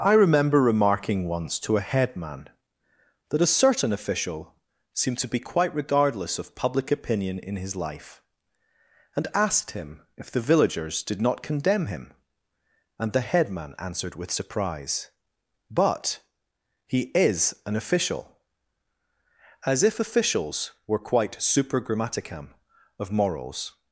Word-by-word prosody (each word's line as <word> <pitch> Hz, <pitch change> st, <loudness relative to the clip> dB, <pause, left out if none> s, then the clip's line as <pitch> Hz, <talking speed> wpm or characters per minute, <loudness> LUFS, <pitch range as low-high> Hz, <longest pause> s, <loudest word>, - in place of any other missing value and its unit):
I 200 Hz, +2 st, +6 dB
remember 145 Hz, -9 st, +6 dB
remarking 100 Hz, -4 st, +2 dB
once 85 Hz, -3 st, -3 dB
to 110 Hz, -, +1 dB
a 100 Hz, -, -4 dB
headman 85 Hz, -, -2 dB, 0.8 s
that 150 Hz, -, 0 dB
a 170 Hz, -1 st, +6 dB
certain 265 Hz, -, +5 dB
official 90 Hz, -5 st, -4 dB, 0.4 s
seemed 125 Hz, -2 st, 0 dB
to 130 Hz, -, -1 dB
be 120 Hz, +1 st, -2 dB
quite 175 Hz, +5 st, 0 dB
regardless 140 Hz, -, +1 dB
of -, -, -10 dB
public 135 Hz, 0 st, -1 dB
opinion 100 Hz, -9 st, -1 dB
in 100 Hz, +2 st, -7 dB
his 95 Hz, +1 st, -6 dB
life, 80 Hz, -5 st, -8 dB, 0.9 s
and -, -, -2 dB
asked -, -, +3 dB
him 75 Hz, 0 st, -11 dB, 0.2 s
if -, -, -14 dB
the 125 Hz, -, -1 dB
villagers 85 Hz, -, +2 dB
did 105 Hz, +5 st, -5 dB
not 120 Hz, +2 st, +1 dB
condemn 160 Hz, +5 st, 0 dB
him. 65 Hz, -2 st, -9 dB, 0.9 s
And 110 Hz, -1 st, -2 dB
the 130 Hz, -, +2 dB
headman 95 Hz, -, -1 dB
answered 90 Hz, -1 st, -5 dB
with -, -, -10 dB
surprise: 80 Hz, -9 st, -3 dB, 0.6 s
'But -, -, +1 dB, 0.7 s
he 130 Hz, -1 st, -1 dB
is -, -, +4 dB
an 105 Hz, -, -3 dB
official;' 180 Hz, +11 st, -1 dB, 1.3 s
as 135 Hz, -1 st, +3 dB
if 215 Hz, 0 st, +4 dB
officials 225 Hz, -, 0 dB
were 110 Hz, 0 st, -3 dB
quite 115 Hz, -4 st, +1 dB
super 135 Hz, -2 st, +3 dB
grammaticam 110 Hz, -, -5 dB, 0.5 s
of 105 Hz, -2 st, -6 dB
morals. 100 Hz, -11 st, -2 dB
110 Hz, 130 wpm, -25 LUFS, 90-145 Hz, 1.3 s, I